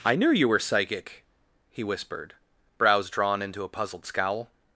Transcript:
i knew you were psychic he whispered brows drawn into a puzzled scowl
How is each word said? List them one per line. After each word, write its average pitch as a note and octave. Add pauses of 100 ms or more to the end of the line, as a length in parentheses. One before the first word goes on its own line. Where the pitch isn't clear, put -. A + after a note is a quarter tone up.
i A#2+
knew B3+
you F3
were A2
psychic G2 (440)
he -
whispered F#2+ (460)
brows G2+
drawn G2+
into G2
a F#2+
puzzled G2+
scowl G2+ (260)